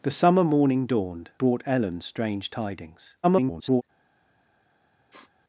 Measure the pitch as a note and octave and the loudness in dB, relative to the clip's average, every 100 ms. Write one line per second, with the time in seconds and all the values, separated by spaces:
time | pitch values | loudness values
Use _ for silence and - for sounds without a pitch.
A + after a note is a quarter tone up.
0 | C3+ - F3 F#3 E3+ D3 C#3+ C3 B2+ A#2+ | -4 2 4 4 4 4 4 2 0 -2
1 | F#2 E2+ E2 _ B2+ B2 - C3 G2+ F2 | -2 -8 -14 _ 0 0 0 0 0 -4
2 | - - A2 G2+ - - G#2+ G2 E2 E2 | -10 -6 -4 -4 -6 -8 -8 -8 -14 -18
3 | - _ F3 F3+ B2+ E2 - B2+ - _ | -20 _ 2 2 0 -4 0 0 0 _
4 | _ _ _ _ _ _ _ _ _ _ | _ _ _ _ _ _ _ _ _ _
5 | _ - - _ | _ -20 -20 _